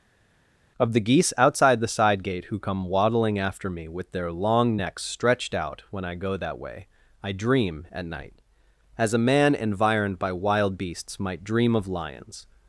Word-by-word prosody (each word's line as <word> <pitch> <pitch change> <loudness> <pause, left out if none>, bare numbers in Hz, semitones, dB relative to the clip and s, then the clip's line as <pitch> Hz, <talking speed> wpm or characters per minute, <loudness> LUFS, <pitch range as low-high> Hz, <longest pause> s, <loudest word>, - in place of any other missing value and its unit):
Of 120 -3 +1
the 120 - +4
geese 130 - +4
outside 135 -4 +6
the 115 - -1
side 105 -4 +2
gate 90 -3 -6
who 110 - -6
come 95 -1 -5
waddling 110 +2 +2
after 95 0 -4
me 85 -2 -10
with 90 +3 -10
their 90 -2 -5
long 115 +5 +2
necks 95 -7 -5
stretched - - 0
out - - -5
when 100 -2 -8
I 90 -1 -7
go 95 +2 -5
that - - -7
way, - - -13 0.4
I 100 - -5
dream 100 - 0
at 90 - -8
night: 80 -3 -11 0.6
as 115 -1 0
a 120 - +3
man 145 +5 +5
environed 105 -4 0
by 95 -1 -2
wild 100 +1 0
beasts 90 -3 -8
might 95 -3 -6
dream 115 +3 +2
of 105 -4 -1
lions. 85 -7 -9
100 Hz, 180 wpm, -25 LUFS, 90-115 Hz, 0.6 s, outside